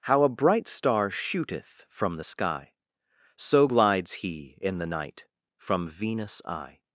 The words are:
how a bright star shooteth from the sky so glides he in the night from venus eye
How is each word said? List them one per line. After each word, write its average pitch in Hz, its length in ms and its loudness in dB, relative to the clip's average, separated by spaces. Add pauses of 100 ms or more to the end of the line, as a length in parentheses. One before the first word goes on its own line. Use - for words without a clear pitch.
how 139 180 4
a 143 60 4
bright 165 380 2
star 107 440 0
shooteth - 760 -8
from 87 300 -2
the 78 60 -8
sky 78 520 -4 (600)
so 143 320 4
glides 104 600 2
he 78 360 -10
in 95 180 -2
the 85 80 -4
night 80 400 -8 (300)
from 90 320 -2
venus 107 560 -6
eye 71 360 -10 (140)